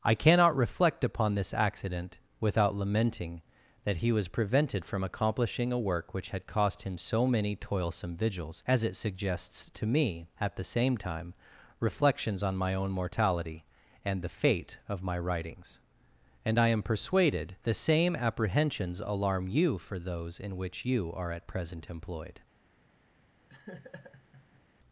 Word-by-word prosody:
I 110 - +5
cannot 165 +5 +7
reflect 155 +6 +2
upon 110 -4 +1
this 100 -2 -1
accident 95 -4 -2 0.2
without 105 -2 +3
lamenting 100 -4 -1 0.4
that 100 -3 0
he 115 +8 +1
was 105 -5 +1
prevented 115 - +1
from 95 +3 -3
accomplishing 110 +5 0
a 125 - 0
work 90 -7 -2
which 95 - -5
had 95 - -7
cost 105 -1 0
him 95 -2 -6
so 110 +8 +2
many 105 -5 +1
toilsome 85 -3 -4
vigils, 85 -5 -3
as 130 -2 +4
it 115 - -1
suggests 95 -3 -1
to - - -5
me, 110 - +1
at 100 -1 -2
the - - -5
same 125 +5 +2
time, 90 -3 -7 0.5
reflections 130 -9 +1
on 95 -2 -1
my 95 0 0
own 95 0 -1
mortality, 90 -4 -1 0.4
and 95 -2 -2
the 90 - -4
fate - - +1
of 100 -3 -5
my 90 -2 -3
writings: 85 0 -5 0.7
and 110 +1 +2
I 115 0 +7
am 115 -2 +3
persuaded 115 - +1
the 115 - +1
same 165 +6 +5
apprehensions 115 - 0
alarm 100 -3 -1
you 145 - +2
for 90 +3 -8
those 85 -1 -6
in 95 -1 -7
which 90 +2 -6
you 115 -10 0
are 90 -2 -5
at 85 0 -8
present 85 -2 -7
employed. 85 -1 -10
100 Hz, 150 wpm, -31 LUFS, 90-115 Hz, 0.7 s, cannot